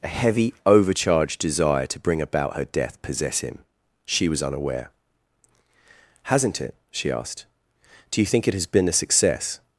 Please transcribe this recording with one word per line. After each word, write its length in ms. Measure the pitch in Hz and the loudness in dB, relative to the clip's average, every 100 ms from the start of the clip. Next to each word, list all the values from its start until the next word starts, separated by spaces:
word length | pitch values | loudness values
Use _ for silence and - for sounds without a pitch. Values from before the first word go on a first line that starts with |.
A 40 | - | -8
heavy, 460 | - 120 110 113 - | 0 0 2 -2 0
overcharged 720 | - 104 95 92 98 82 76 - | 6 6 6 0 2 2 2 -2
desire 460 | 82 76 78 69 67 | -4 0 2 0 -2
to 120 | - | -4
bring 220 | - 80 | -2 -2
about 360 | 73 76 71 | -2 -2 -2
her 100 | 71 | -4
death 360 | 67 - 62 - | -4 -4 -4 -8
possess 380 | - 67 69 - | -10 -6 -4 -4
him. 180 | 62 - _ _ _ _ | -8 -12 _ _ _ _
She 240 | - - 87 | -8 -2 0
was 140 | 76 | 0
unaware. 480 | 71 69 71 64 62 _ _ _ _ _ _ _ _ _ _ - _ _ | -2 -4 -4 -6 -8 _ _ _ _ _ _ _ _ _ _ -20 _ _
"Hasn't 380 | - 135 127 - | -2 0 0 -2
it?" 140 | 62 _ _ | -10 _ _
she 200 | - - | -6 -4
asked. 360 | 60 58 - - _ _ _ _ - _ | -4 -8 -14 -18 _ _ _ _ -20 _
"Do 100 | - | 0
you 60 | |
think 220 | 101 120 110 | 2 2 0
it 60 | |
has 140 | 98 85 | -2 2
been 220 | 101 90 | 2 4
a 40 | |
success?" 680 | - - - 95 62 - - _ | 0 0 2 2 0 -8 -10 _